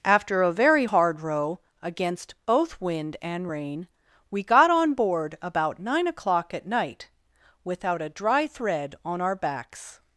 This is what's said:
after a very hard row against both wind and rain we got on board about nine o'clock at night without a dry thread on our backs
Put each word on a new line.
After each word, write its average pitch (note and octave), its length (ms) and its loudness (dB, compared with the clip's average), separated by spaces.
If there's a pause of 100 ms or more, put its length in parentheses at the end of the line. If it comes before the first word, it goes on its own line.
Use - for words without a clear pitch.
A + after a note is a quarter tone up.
after G3 380 4
a F3+ 100 4
very C4 340 4
hard E3+ 380 2
row D#3 380 -4 (240)
against F3 520 -6 (100)
both D4+ 360 2
wind D#3+ 400 -4
and F3 280 -6
rain D3+ 400 -8 (420)
we G3+ 140 -4
got C#4 260 6
on E4 240 2
board E3+ 480 -2
about D#3+ 380 -2
nine C#4 260 -2
o'clock F#3 480 -2
at D#3+ 120 -10
night G3 440 -4 (540)
without F3+ 380 -4
a D3+ 80 -6
dry B3 360 0
thread E3 580 -4
on F3 180 -4
our F#3+ 140 0
backs - 640 -8 (160)